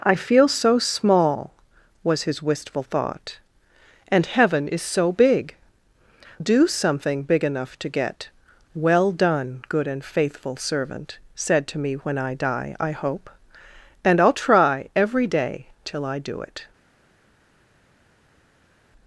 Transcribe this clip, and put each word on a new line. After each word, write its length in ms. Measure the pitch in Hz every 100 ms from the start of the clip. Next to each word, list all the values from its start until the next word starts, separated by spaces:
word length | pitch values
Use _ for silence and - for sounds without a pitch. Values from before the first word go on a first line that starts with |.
"I 120 | 202
feel 320 | 185 - 247 277
so 320 | - 226 240
small," 720 | - - 202 185 156 139 - _ _ _ _ _
was 200 | - 156
his 180 | - 143
wistful 400 | 151 147 - 143
thought, 560 | 131 151 127 - - - _ _ _ _ _ _ _
"and 180 | 190
heaven 420 | 165 254 220 156 143
is 140 | 170
so 300 | - - 170
big; 440 | 180 262 202 131 _ _ _ _ _ _ _ - -
do 300 | 160 240 339
something 540 | - 175 143 151 143
big 200 | 139 160
enough 340 | 143 135 127 -
to 100 | 147
get, 400 | 143 123 - - _ _ _ _
'Well 380 | 160 160 175 190
done 520 | 175 180 151 127 127 -
good 220 | 156 139
and 160 | 135
faithful 500 | - 170 147 - 139
servant,' 640 | 131 - 151 131 - 151 - -
said 320 | - - 160 139
to 100 | 156
me 180 | 143
when 220 | 135 151 139
I 160 | 131
die, 440 | 131 139 123 139 -
I 120 | 160
hope. 380 | 147 143 156 - _ _ - - - - _
And 160 | 190 175
I'll 120 | 185
try 580 | 277 - 208 151 135 -
every 300 | - 208 254
day 460 | 240 160 123 - - _
till 220 | - 151
I 140 | 139 139
do 240 | 139 -
it!" 240 | - - - _ _ _ _ _ _ _ _ _ _ _ _ _ _ _ _ _ _ _ _ _ _ _